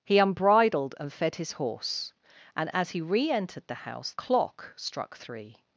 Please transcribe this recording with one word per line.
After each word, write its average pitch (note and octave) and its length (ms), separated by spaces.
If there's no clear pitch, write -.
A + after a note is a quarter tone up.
He G3+ 140
unbridled G3 800
and C#3+ 140
fed D#3+ 220
his - 180
horse, - 600
and D#3 180
as F3+ 180
he F3 100
re G#3 280
entered G3+ 380
the - 180
house A#2+ 280
clock - 640
struck - 400
three. A2 420